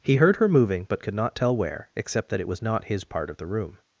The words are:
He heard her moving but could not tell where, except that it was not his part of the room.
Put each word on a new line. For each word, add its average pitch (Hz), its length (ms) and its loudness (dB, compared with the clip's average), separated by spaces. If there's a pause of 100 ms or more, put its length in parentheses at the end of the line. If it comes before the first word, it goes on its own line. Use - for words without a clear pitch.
He 139 140 4
heard 165 220 6
her 220 120 2
moving 101 400 4
but 101 120 -2
could 101 120 -6
not 110 220 -2
tell 123 200 0
where, 78 400 -4
except - 340 -6
that 95 120 -2
it 87 60 -6
was 90 140 -6
not 110 240 -4
his 101 180 -4
part 80 260 -6
of 76 80 -12
the 78 80 -12
room. 92 320 -6 (220)